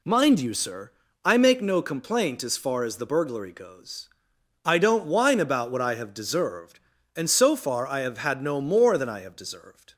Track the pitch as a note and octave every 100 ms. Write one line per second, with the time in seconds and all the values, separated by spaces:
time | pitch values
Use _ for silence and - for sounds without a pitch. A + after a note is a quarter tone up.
0 | D#3 A#3 D4 G#3+ B2 G2+ - F#2 G2+ _
1 | _ _ F3 A#3 B3+ B3+ G3 F#3 E3 C#3
2 | - A#3 F3 A#2+ A#2+ - C3+ B2+ A#2+ -
3 | A#2 D3+ D#3 A#2 F#2+ E2+ F#2 F2+ - -
4 | - _ _ _ _ _ - E3+ G#3 A3+
5 | E3 F#3+ C4+ B3 D3 C3 A#2+ B2+ B2 A#2
6 | A2 G2+ G#2 E3 D3 F2 E2+ - _ _
7 | _ - E3 - C4 D#4 C#3+ B2 C3+ C3+
8 | C3 A2+ C#3+ C3 C#3+ C#3+ C#3 G#3 A#3+ F3
9 | B2 G#2 F#2 F2+ F#2+ F#2+ - _ -